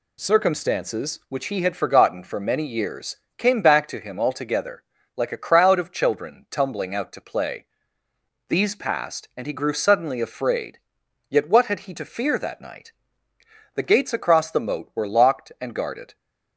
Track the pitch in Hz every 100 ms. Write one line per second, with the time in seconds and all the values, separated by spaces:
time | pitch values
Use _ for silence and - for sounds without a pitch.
0 | _ _ - 208 196 147 - 104 85 110
1 | 147 - _ 131 - 202 180 170 139 131
2 | 110 90 90 107 101 135 151 113 98 69
3 | - - _ - 240 247 160 151 147 113
4 | 101 92 117 127 117 110 85 - _ _
5 | _ - 123 117 - 165 185 185 165 -
6 | 135 101 85 73 _ - 135 107 92 98
7 | 95 - - 110 85 58 _ _ _ _
8 | _ _ _ _ _ 175 202 - - 78
9 | 60 - - - 131 135 147 147 - 190
10 | 160 127 113 - 131 95 58 _ _ _
11 | _ _ _ 143 151 220 247 202 - 165
12 | 139 - 269 247 92 - 65 - - _
13 | _ _ _ _ _ - _ - 127 226
14 | 269 233 - 160 156 147 110 85 - -
15 | 104 110 127 135 - - 123 104 80 62
16 | 55 _ _ _ _